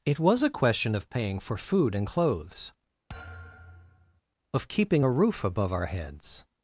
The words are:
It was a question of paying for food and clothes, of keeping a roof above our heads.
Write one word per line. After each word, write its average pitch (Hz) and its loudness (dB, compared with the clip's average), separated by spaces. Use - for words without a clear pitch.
It 143 0
was 202 4
a 285 2
question 113 2
of - -6
paying 104 -2
for 101 -6
food 151 0
and 101 -2
clothes, 101 -2
of 131 -2
keeping 202 2
a 131 4
roof 175 2
above 95 0
our 87 -2
heads. 76 -8